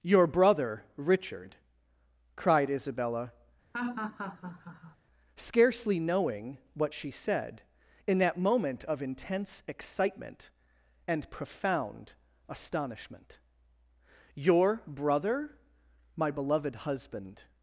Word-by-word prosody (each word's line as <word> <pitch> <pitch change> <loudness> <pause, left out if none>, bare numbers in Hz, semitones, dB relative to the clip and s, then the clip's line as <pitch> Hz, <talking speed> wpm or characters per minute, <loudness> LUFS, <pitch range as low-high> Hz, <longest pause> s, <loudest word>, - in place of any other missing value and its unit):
"Your 180 0 +8
brother, 165 - +4
Richard!" 145 - 0 0.8
cried 145 -4 +5
Isabella, 125 -4 -3 2.0
scarcely 235 -6 +4
knowing 140 - -1 0.2
what 150 -1 -1
she 150 -1 -6
said - - -3 0.4
in 195 - +3
that 175 -2 +3
moment 190 - +1
of 150 -3 -3
intense 190 +9 -5
excitement - - -4 0.6
and - - -2
profound - - -4 0.3
astonishment: - - -7 0.9
"your 185 +8 +5
brother, 155 - -1 0.6
my 155 - +1
beloved 145 -1 -1
husband? 110 -7 -8
150 Hz, 80 wpm, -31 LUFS, 135-190 Hz, 2.0 s, Your